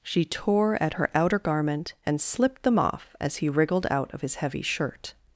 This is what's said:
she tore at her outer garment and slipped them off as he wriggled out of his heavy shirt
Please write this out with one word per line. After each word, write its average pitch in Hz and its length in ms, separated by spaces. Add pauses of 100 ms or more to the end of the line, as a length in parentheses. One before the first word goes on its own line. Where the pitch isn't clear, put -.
she - 220
tore 214 560
at 156 140
her 156 180
outer 180 260
garment 151 540 (120)
and 147 140
slipped - 440
them 233 160
off - 400
as - 180
he 151 120
wriggled 160 420
out 139 220
of - 80
his 135 140
heavy 143 260
shirt - 520 (220)